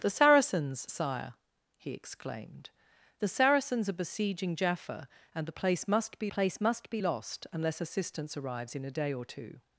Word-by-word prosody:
"The - - +2
Saracens, 195 - +6
sire!" - - -4 0.4
he - - -8
exclaimed. - - -11 0.5
"The 205 - +1
Saracens 260 -3 +4
are - - 0
besieging 185 0 -2
Jaffa, 175 -5 -2 0.3
and 160 -1 -3
the 165 - -8
place 185 +3 0
must 220 +1 +1
be 210 -2 -3
place 200 -1 -1
must 230 +2 +1
be 225 -2 -3
lost 175 -4 -3
unless 160 0 -2
assistance 160 -3 -4
arrives 125 -2 -6
in 135 -1 -6
a 135 - -7
day 145 0 -1
or 125 -3 -6
two." - - -13
180 Hz, 165 wpm, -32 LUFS, 150-215 Hz, 0.5 s, Saracens